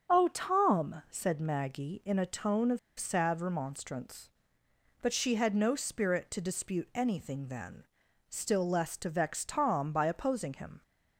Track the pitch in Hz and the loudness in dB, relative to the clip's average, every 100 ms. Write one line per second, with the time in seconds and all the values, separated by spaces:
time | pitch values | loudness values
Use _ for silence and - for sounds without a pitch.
0 | - 359 359 - - 381 403 185 151 160 | 6 6 6 0 2 4 6 4 2 -6
1 | - - 185 151 156 143 139 135 143 190 | -12 -2 0 0 0 0 -2 -4 -8 -6
2 | 196 196 185 - 208 208 240 240 _ - | 0 0 0 -2 0 2 2 0 _ -12
3 | - 185 165 165 180 170 135 143 - 131 | -2 2 2 0 -2 -2 -4 -8 -8 -8
4 | - - - _ _ _ _ _ _ _ | -8 -16 -20 _ _ _ _ _ _ _
5 | 240 - 262 220 226 202 214 285 - - | -2 0 0 2 2 4 2 0 -4 -2
6 | 196 180 - - 175 - - 180 - 240 | 2 2 -2 -6 -4 -6 -4 -4 -4 -2
7 | 254 175 - 139 135 127 90 90 - _ | 0 -2 -4 -8 -6 -8 -8 -12 -20 _
8 | _ _ _ - - 196 180 175 160 - | _ _ _ -10 0 2 4 2 0 -6
9 | 175 160 160 - - - 285 160 147 156 | -4 0 0 -2 -4 0 2 2 0 2
10 | 156 175 269 254 143 - - - _ _ | 2 2 -2 -2 -4 -8 -12 -14 _ _
11 | _ | _